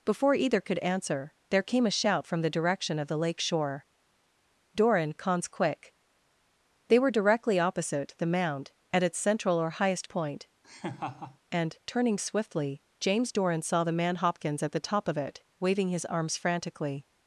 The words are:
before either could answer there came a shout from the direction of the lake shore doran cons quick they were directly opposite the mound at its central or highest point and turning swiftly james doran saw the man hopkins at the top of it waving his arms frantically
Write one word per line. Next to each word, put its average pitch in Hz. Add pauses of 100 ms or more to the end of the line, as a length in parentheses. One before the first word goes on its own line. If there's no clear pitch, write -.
before 269
either 247
could 180
answer 170 (160)
there 190
came 240
a 202
shout 185
from 165
the 160
direction 170
of 147
the 156
lake 165
shore 143 (880)
doran 196
cons 180
quick - (960)
they 226
were 262
directly 208
opposite 170
the 170
mound 165 (200)
at 180
its 175
central 202
or 160
highest 190
point 156 (1040)
and 165
turning 240
swiftly 147 (160)
james 220
doran 175
saw 170
the 165
man 175
hopkins 170
at 151
the 160
top -
of 156
it 139 (180)
waving 185
his 175
arms 165
frantically 160 (200)